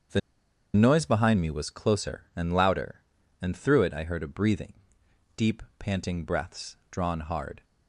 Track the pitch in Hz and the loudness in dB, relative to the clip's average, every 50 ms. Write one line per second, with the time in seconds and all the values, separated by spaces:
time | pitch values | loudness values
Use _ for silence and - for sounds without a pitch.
0 | _ _ - 196 _ _ _ _ _ _ _ _ _ _ - 101 110 123 147 165 | _ _ -4 -4 _ _ _ _ _ _ _ _ _ _ 4 6 6 6 6 4
1 | 156 - 113 104 117 113 110 95 82 80 71 76 76 - _ - - 107 107 101 | 2 0 0 2 4 4 4 2 0 -2 -4 -6 -8 -8 _ -2 0 0 0 0
2 | - - - - _ _ _ 87 85 85 87 90 92 95 90 - - - - _ | -2 -8 -10 -12 _ _ _ -6 -4 0 2 4 4 4 2 0 -4 -8 -12 _
3 | _ _ _ _ _ _ _ _ 90 90 87 - - 135 147 135 95 82 71 73 | _ _ _ _ _ _ _ _ -6 -6 -6 -4 0 2 4 4 4 2 0 -6
4 | 80 82 87 82 80 73 - - 101 107 104 - - - - - _ _ _ _ | -6 -6 -6 -6 -6 -8 -4 0 0 0 0 0 -4 -14 -16 -20 _ _ _ _
5 | _ _ _ _ _ _ _ - 113 110 110 - - - _ _ - 104 98 92 | _ _ _ _ _ _ _ 0 0 0 0 -2 -12 -20 _ _ -6 -4 -4 -4
6 | - 92 87 85 80 78 87 80 71 - - - - - - _ _ _ - 95 | -4 -4 -6 -6 -4 -4 -4 -4 -4 -6 -14 -16 -16 -16 -18 _ _ _ -6 -4
7 | 90 87 85 80 78 78 85 76 69 - 82 - _ _ _ _ _ | -2 -2 -2 -4 -6 -6 -6 -6 -6 -8 -12 -16 _ _ _ _ _